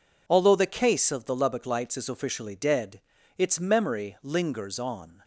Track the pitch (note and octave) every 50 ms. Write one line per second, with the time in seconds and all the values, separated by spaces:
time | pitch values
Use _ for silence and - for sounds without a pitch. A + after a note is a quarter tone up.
0 | _ _ _ _ _ _ E3+ F#3 F3+ G3+ G3+ F3+ G3 - - - B3 B3 G3 C#3
1 | - - D3 B2 A2 - B2+ B2+ C#3 C3 A#2+ A#2 - B2+ A#2+ A#2+ B2 A#2+ - C3
2 | A#2 - B2 - - B2+ - - A2+ G#2 G2 F#2+ - D3 D3 C3 A2 G2 - G2+
3 | _ _ _ _ _ _ _ - F#3 F#3 - E3+ F3 F#3+ G#3+ A3+ G#3+ D3+ A#2 G#2+
4 | G#2 G2+ G2+ _ - C#3 D3+ F3 F3 D#3+ B2 A2+ G2+ G2 G2 - A#2+ B2+ A#2+ F#2+
5 | E2+ E2 E2+ G2 _